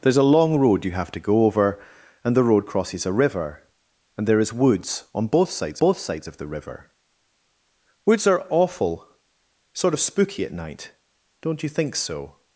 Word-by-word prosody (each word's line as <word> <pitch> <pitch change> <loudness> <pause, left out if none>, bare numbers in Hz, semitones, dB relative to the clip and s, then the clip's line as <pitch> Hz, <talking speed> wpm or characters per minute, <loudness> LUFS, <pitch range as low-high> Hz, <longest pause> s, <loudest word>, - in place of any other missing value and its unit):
There's 130 0 +3
a 145 +4 +6
long 160 -1 +1
road 130 -10 +3
you 95 - -4
have 90 0 -6
to - - -9
go 105 +6 +3
over 100 -1 +2 0.4
and 120 0 0
the 130 - +5
road 110 -4 +3
crosses 95 -2 -4
a 95 - -2
river 95 - -1 0.5
and 105 +1 -4
there 110 -1 +4
is 110 0 0
woods 125 -5 +1
on 105 +2 -2
both 165 +10 +2
sides - - -6
both 175 +4 +2
sides 80 0 -7
of - - -15
the 70 - -11
river. 75 0 -12 1.1
Woods 215 0 +3
are 185 -2 +3
awful 175 - 0 0.7
sort 180 -3 0
of 150 - -1
spooky 200 +4 0
at - - -8
night, 80 -4 -12 0.5
don't 160 -1 -4
you 155 - -4
think 150 -2 -3
so?" 70 0 -5
115 Hz, 185 wpm, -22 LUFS, 95-155 Hz, 1.1 s, a